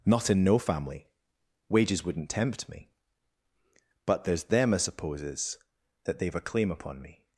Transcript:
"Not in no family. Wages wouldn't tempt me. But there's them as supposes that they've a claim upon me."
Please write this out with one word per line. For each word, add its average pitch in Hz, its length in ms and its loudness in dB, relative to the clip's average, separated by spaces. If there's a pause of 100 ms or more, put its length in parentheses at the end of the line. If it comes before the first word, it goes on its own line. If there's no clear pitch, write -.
"Not 113 240 4
in 95 140 4
no 98 140 6
family. 73 500 -4 (600)
Wages 101 340 2
wouldn't 80 260 -6
tempt 113 400 -4
me. - 200 -18 (1160)
But 95 180 2
there's 87 220 -2
them 117 280 4
as 92 100 0
supposes - 760 -6 (460)
that - 140 -4
they've 87 160 -4
a 85 60 -2
claim 107 300 0
upon 71 300 -10
me." - 260 -20 (100)